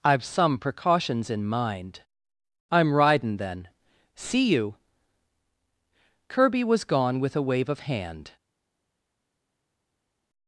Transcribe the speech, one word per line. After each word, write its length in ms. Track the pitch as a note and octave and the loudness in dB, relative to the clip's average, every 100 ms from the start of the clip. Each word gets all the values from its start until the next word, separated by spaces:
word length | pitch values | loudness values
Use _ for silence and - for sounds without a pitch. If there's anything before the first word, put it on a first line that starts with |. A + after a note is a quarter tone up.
"I've 200 | D3+ C#3 | 4 2
some 340 | - - E3+ C3 | 0 0 2 0
precautions 720 | C#3 - F#3 E3+ - A#2+ A2 | -6 -4 0 0 0 -4 -4
in 160 | G#2+ | -4
mind." 560 | G#2 A#2 A#2 F#2+ F#2 - _ _ _ _ _ _ _ | -2 -2 -4 -6 -12 -18 _ _ _ _ _ _ _
"I'm 200 | F3 D#3 | 2 4
ridin' 460 | C#3+ D3 D3 A#2 G2+ | 4 4 4 0 -4
then. 300 | F#2+ F2+ F2+ _ _ _ _ | -6 -8 -14 _ _ _ _
See 360 | - - B3 B3+ | -16 -4 0 2
you." 260 | C#3+ G#2 A2 _ _ _ _ _ _ _ _ _ _ _ _ _ _ _ | 2 0 -8 _ _ _ _ _ _ _ _ _ _ _ _ _ _ _
Kirby 360 | - C4 B3 | 2 2 2
was 220 | A#3 A3+ | 2 0
gone 340 | - C#3+ B2+ B2+ | 2 0 2 0
with 160 | C3+ | -2
a 60 | D3+ | -2
wave 280 | C3+ B2+ B2+ | 0 0 0
of 120 | - | -4
hand. 500 | - A#2+ F2 D#2+ D2+ _ _ _ _ _ _ _ _ _ _ _ _ _ _ _ _ _ _ _ _ _ | -4 -6 -6 -12 -16 _ _ _ _ _ _ _ _ _ _ _ _ _ _ _ _ _ _ _ _ _